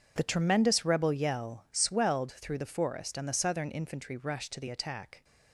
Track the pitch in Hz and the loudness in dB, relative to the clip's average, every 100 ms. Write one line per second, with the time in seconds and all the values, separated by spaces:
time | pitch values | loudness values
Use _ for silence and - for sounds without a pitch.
0 | _ - - 175 170 202 226 226 160 165 | _ -2 0 2 4 6 6 4 4 4
1 | 156 143 147 127 113 117 _ - - 196 | 4 2 0 0 -4 -10 _ -2 0 2
2 | 220 139 131 - - 143 143 - 156 - | 2 2 -2 -8 -6 -4 -4 0 0 -2
3 | 135 143 139 131 180 170 151 - 160 139 | -8 -6 -2 0 0 0 -4 -4 -6 -6
4 | - 123 139 143 - - 131 120 156 120 | -8 -8 -6 -6 -8 -8 -8 -6 -6 -8
5 | 92 - _ _ _ | -12 -20 _ _ _